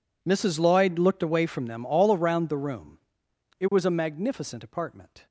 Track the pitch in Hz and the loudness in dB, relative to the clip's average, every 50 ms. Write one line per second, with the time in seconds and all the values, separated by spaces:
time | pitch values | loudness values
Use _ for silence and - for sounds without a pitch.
0 | _ _ _ _ _ 165 190 - - 202 156 151 165 170 180 185 196 190 170 165 | _ _ _ _ _ 0 0 2 0 -2 0 2 4 4 6 6 4 2 2 2
1 | 175 185 190 - 180 156 165 165 165 160 - 151 127 117 113 117 123 123 143 165 | 2 2 2 0 -2 0 0 0 0 -2 -2 -6 -6 -6 -8 -10 -6 -2 2 4
2 | 196 214 214 165 170 170 170 170 170 151 151 139 139 147 131 101 80 73 73 _ | 4 4 4 2 2 0 0 0 -2 -2 -4 -6 -4 -6 -8 -10 -12 -18 -20 _
3 | _ _ _ _ _ _ _ _ _ _ _ _ 185 190 196 190 175 185 175 170 | _ _ _ _ _ _ _ _ _ _ _ _ -2 0 0 2 2 2 0 0
4 | 160 160 151 147 196 262 - - 151 - - 117 - - _ 170 170 147 - 101 | -2 -4 -6 -4 -6 -6 -4 -6 -10 -10 -10 -14 -16 -10 _ -8 -8 -8 -10 -18
5 | 90 _ _ - - _ | -20 _ _ -20 -20 _